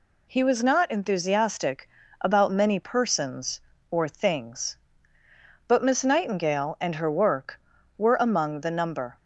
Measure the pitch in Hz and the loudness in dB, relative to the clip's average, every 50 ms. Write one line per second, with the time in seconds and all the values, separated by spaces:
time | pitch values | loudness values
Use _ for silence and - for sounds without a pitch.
0 | _ _ _ _ _ _ - 254 262 262 262 220 233 254 277 339 359 - - 202 | _ _ _ _ _ _ -2 0 2 2 2 2 2 2 2 2 2 0 -2 -4
1 | 185 - 196 180 170 185 196 208 226 208 - - - 143 131 - - _ _ - | -2 -2 -2 -2 0 0 2 2 2 0 -2 -4 -4 -4 -4 -6 -14 _ _ -20
2 | - - - _ - 190 208 202 202 - 190 196 208 214 208 175 _ - - 247 | -20 -20 -8 _ 0 2 4 4 4 4 4 2 2 2 2 -2 _ -2 -2 -2
3 | 247 220 - - 147 131 127 131 127 - - - - _ _ _ _ _ - 170 | 0 0 -2 -2 -2 -6 -6 -8 -8 -10 -10 -10 -16 _ _ _ _ _ -2 -2
4 | 160 147 - - - 202 165 139 113 117 123 - - - - _ _ _ _ _ | -2 -2 -4 0 0 0 0 0 -6 -12 -12 -10 -10 -10 -10 _ _ _ _ _
5 | _ _ _ _ _ _ - - - - - _ _ - 233 - 240 262 262 - | _ _ _ _ _ _ -20 -20 -20 -20 -20 _ _ 2 2 2 4 2 0 0
6 | - 262 277 330 370 277 208 170 165 151 147 143 139 139 - _ - 175 156 151 | 0 2 2 2 0 -2 -4 -2 0 0 0 0 -2 -4 -4 _ -4 -4 -4 -2
7 | 165 156 147 165 214 196 147 135 - - - _ _ _ _ _ _ _ _ - | -2 -2 0 2 2 2 2 0 -4 -12 -18 _ _ _ _ _ _ _ _ -2
8 | 208 226 247 - 240 233 208 165 156 151 151 147 151 165 165 170 170 165 151 139 | 0 0 2 2 2 0 2 0 0 -2 -4 -6 -6 -4 -2 -2 -2 -2 -4 -6
9 | 127 120 123 _ _ | -6 -8 -10 _ _